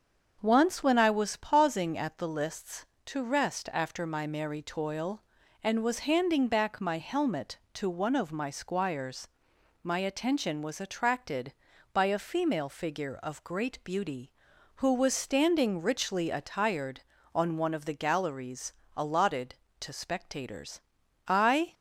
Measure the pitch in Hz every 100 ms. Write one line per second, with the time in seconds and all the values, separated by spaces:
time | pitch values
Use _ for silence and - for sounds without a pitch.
0 | _ _ _ _ 208 240 349 - 277 240
1 | 220 208 208 - - 294 302 208 170 123
2 | 156 - 170 156 151 - - - - _
3 | - 277 233 285 220 - - 165 160 -
4 | 170 156 151 151 151 151 - - 151 156
5 | 170 214 _ _ _ _ 220 226 226 233
6 | 269 320 359 311 247 220 214 - 185 165
7 | - 269 294 151 113 - _ - 196 175
8 | 208 277 170 156 143 - - 180 190 147
9 | 131 - - _ _ _ _ _ 175 175
10 | 190 190 240 277 185 151 151 - 196 -
11 | 240 247 - 135 123 _ _ - _ 196
12 | 190 202 - 349 349 170 139 - 170 151
13 | 139 - 156 156 - 175 247 - - 185
14 | 180 131 123 _ _ _ _ - 269 247
15 | 262 - - 269 320 330 233 180 175 262
16 | - 185 165 143 - - 220 165 135 131
17 | _ _ _ 156 170 160 160 156 151 147
18 | 151 175 180 135 127 127 - - - -
19 | 151 160 196 139 127 - _ _ - -
20 | - 175 - 147 127 95 73 - _ _
21 | _ _ - 190 220 277 349 _